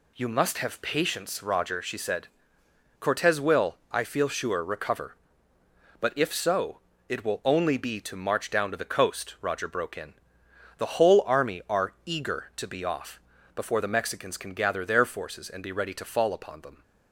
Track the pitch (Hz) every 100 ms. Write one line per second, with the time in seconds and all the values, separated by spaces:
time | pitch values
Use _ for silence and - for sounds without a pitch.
0 | _ - 123 113 180 - 123 - - 147
1 | 180 - 101 - 101 92 87 90 - 104
2 | - 90 - _ _ _ _ _ _ _
3 | 147 135 170 156 143 147 92 - _ 120
4 | 113 143 143 - 123 90 85 104 - 113
5 | 71 - _ _ _ _ _ _ _ _
6 | 117 143 139 - 165 180 82 - _ _
7 | _ 123 110 104 131 156 170 131 127 107
8 | - 95 95 107 - 107 101 90 92 -
9 | 123 - - - 92 82 85 90 82 -
10 | 76 - _ _ _ - - - 113 -
11 | 170 202 - 131 127 90 - 101 95 _
12 | - 165 131 78 - - 101 92 90 73
13 | - - _ _ - - - 113 101 110
14 | - 104 98 - 101 92 101 95 90 113
15 | 123 - 90 - - 95 95 95 98 92
16 | 95 117 110 90 - 78 71 - _ _
17 | _